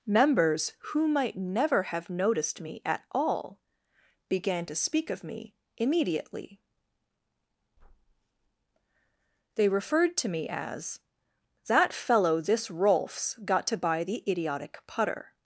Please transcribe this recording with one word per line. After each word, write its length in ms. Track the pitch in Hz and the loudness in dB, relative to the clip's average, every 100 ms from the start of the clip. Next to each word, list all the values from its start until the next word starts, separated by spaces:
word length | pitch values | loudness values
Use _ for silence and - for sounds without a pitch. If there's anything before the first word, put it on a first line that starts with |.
Members 680 | - 208 285 226 165 156 - _ | 4 4 6 6 4 2 -4 _
who 280 | - 302 311 | -4 0 2
might 300 | 294 254 - | 2 0 -4
never 460 | 185 196 302 220 | -4 0 2 2
have 260 | 190 170 165 | 0 -6 -4
noticed 500 | 175 202 220 - - | -2 0 0 -2 -6
me 220 | 160 - | -10 -8
at 200 | 160 160 _ | -4 -4 _
all 480 | 254 311 180 - 202 _ _ _ _ _ _ _ | -2 0 -2 -6 -16 _ _ _ _ _ _ _
began 360 | 190 190 180 | -2 -2 -4
to 100 | 170 | -4
speak 340 | 156 - 320 320 | -6 -2 -2 -2
of 140 | - | -8
me 300 | 170 - - _ _ _ | -8 -12 -14 _ _ _
immediately. 840 | 240 339 208 156 - 175 - 196 _ _ _ _ _ _ _ _ _ _ _ _ - - _ _ _ _ _ _ _ _ _ _ _ _ _ _ _ | 0 2 2 -2 -4 -12 -14 -20 _ _ _ _ _ _ _ _ _ _ _ _ -20 -20 _ _ _ _ _ _ _ _ _ _ _ _ _ _ _
They 140 | - 202 | 2 2
referred 480 | 196 - 311 349 349 | 2 2 2 4 2
to 120 | 208 | -2
me 180 | 165 156 | -4 -4
as 500 | 160 143 - 160 - _ _ _ _ _ _ - | -6 -6 -8 -10 -12 _ _ _ _ _ _ 2
"that 260 | 240 370 | 2 2
fellow 480 | - - 233 175 165 | -2 2 4 4 2
this 300 | 160 220 - | 2 0 -2
Rolfs 640 | 165 208 170 - - - - | 2 4 4 2 -6 -8 -8
got 220 | 202 185 - | 0 0 0
to 100 | 175 | -2
buy 260 | 170 160 | 0 0
the 200 | 170 214 - | -2 -4 -2
idiotic 500 | 175 160 139 151 - - | -2 -2 -4 -8 -16 -10
putter." 460 | - 214 - - _ | -2 -2 -2 -10 _